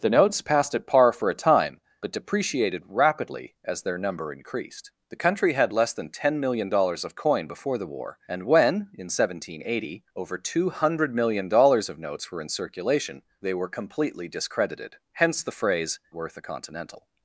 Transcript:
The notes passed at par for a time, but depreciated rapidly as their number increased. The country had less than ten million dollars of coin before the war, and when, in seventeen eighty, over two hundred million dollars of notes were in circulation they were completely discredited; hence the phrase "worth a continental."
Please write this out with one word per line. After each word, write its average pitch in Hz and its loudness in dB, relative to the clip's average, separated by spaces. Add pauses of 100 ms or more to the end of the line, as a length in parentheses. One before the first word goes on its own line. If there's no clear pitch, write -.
The 113 2
notes 165 4
passed 147 2
at 117 -4
par 123 8
for - 0
a 85 0
time, 90 2 (220)
but 101 -6
depreciated 107 -2
rapidly 110 0 (100)
as 90 -6
their 90 -2
number 85 -4
increased. - -10 (200)
The - -12
country 180 0
had 127 2
less 113 2
than 90 -8
ten 147 0
million 123 -2
dollars 92 2
of 85 -10
coin 117 0
before 127 -4
the 101 -4
war, 69 -10 (100)
and 92 -6
when, 151 4
in 90 -10
seventeen 90 -2
eighty, 92 -6 (120)
over 92 -8
two 175 -2
hundred 156 0
million 110 0
dollars 117 6
of 78 -12
notes 73 -8
were 85 -8
in 76 -10
circulation 98 -4 (220)
they 95 -2
were 90 -4
completely 104 -6
discredited; - -6 (180)
hence 165 0
the - -6
phrase 85 0 (140)
"worth 82 -10
a 82 -16
continental." 78 -12 (160)